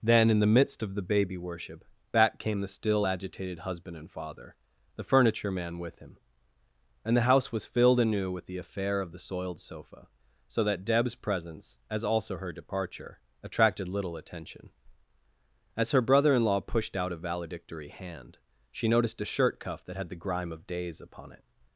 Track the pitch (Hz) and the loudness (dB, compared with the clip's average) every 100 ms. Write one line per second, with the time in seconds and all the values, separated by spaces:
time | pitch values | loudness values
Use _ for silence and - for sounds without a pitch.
0 | 107 117 113 107 104 113 139 - 104 101 | 6 6 6 6 6 6 4 0 -4 -4
1 | 92 104 95 90 90 85 - 82 - _ | 0 2 2 -2 -8 -8 -10 -14 -18 _
2 | _ 113 110 - 117 101 98 - 107 107 | _ 4 4 2 -4 -2 -4 -4 0 2
3 | 98 92 92 - 92 87 92 87 90 85 | 0 -2 -6 -8 -8 -6 -6 -6 -8 -12
4 | 156 92 78 76 60 _ _ _ _ - | -12 -10 -10 -10 -16 _ _ _ _ -12
5 | - 135 123 - 101 92 87 87 85 _ | 2 6 6 2 -4 -2 -4 -6 -8 _
6 | 76 - _ _ _ _ _ _ _ _ | -20 -20 _ _ _ _ _ _ _ _
7 | 117 120 120 135 - 113 - 123 123 123 | 0 2 6 4 2 -6 -2 4 6 6
8 | 113 104 95 92 - 90 85 - 98 101 | 2 0 -2 -6 -6 -8 -8 -4 -2 -2
9 | 92 87 - 92 90 85 - 80 76 - | -4 -8 -6 -4 -4 -8 -10 -12 -14 -20
10 | - _ _ _ _ - 104 90 101 113 | -20 _ _ _ _ 0 2 0 2 2
11 | 123 - - 92 82 82 - - _ 110 | 2 -2 -2 -2 -4 -12 -16 -20 _ -4
12 | 107 110 - 90 92 85 - 98 92 - | 0 0 0 -6 -6 -8 -4 -4 -4 -8
13 | - - _ _ 104 - 113 104 90 98 | -14 -16 _ _ -8 4 4 4 -4 -2
14 | 92 82 - 85 80 - - _ - - | -4 -8 -10 -12 -12 -16 -20 _ -20 -20
15 | _ _ _ _ _ _ _ - 113 135 | _ _ _ _ _ _ _ -2 2 2
16 | 117 139 147 131 113 98 - 117 - 98 | 6 6 6 4 4 2 2 -2 0 -4
17 | 92 82 85 87 82 85 - 80 73 - | -4 -4 -6 -6 -6 -10 -10 -12 -12 -12
18 | 92 78 60 - _ _ _ - 110 117 | -12 -12 -16 -20 _ _ _ -2 2 4
19 | 117 - 104 - 127 - 95 82 - 92 | 2 -4 -6 0 0 0 -10 -10 -10 -8
20 | 90 87 95 90 87 80 - 87 87 80 | -8 -8 -4 -4 -4 -8 -6 -6 -6 -8
21 | - - 73 76 _ _ _ | -16 -16 -16 -18 _ _ _